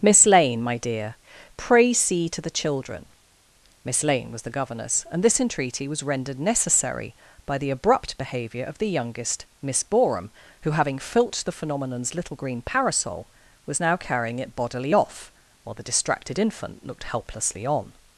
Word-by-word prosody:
Miss 210 +1 +11
Lane, 155 - +6
my 120 0 -2
dear, 115 -1 -5 0.4
pray 240 0 +6
see 180 -8 +3
to - - -6
the 165 - -6
children.' 145 -5 -4 0.8
Miss 125 +4 +2
Lane 135 -5 0
was 115 -2 -10
the - - -10
governess, 115 -3 -2
and 165 - -2
this 230 +4 +6
entreaty 140 - -3
was 150 +1 -4
rendered 135 -1 -5
necessary 165 - +2 0.3
by 140 -1 -3
the 140 0 -4
abrupt 200 - +1
behaviour 125 -2 -7
of 165 - -12
the 215 - -1
youngest 120 - -3 0.2
Miss 135 -3 +1
Borum, 240 +5 +1 0.3
who, 155 - -1
having 150 -3 0
filched 235 - 0
the 180 - -3
phenomenon's 135 -5 -5
little 175 -4 -7
green 125 -4 -7
parasol, 265 - 0 0.4
was - - -1
now 170 0 +3
carrying 120 -7 -4
it 130 - -9
bodily 125 +6 -2
off, 205 - +1 0.3
while - - -11
the - - -14
distracted - - -1
infant 215 0 -3
looked - - -12
helplessly - - -4
on. - - -2
140 Hz, 165 wpm, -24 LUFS, 125-175 Hz, 0.8 s, Miss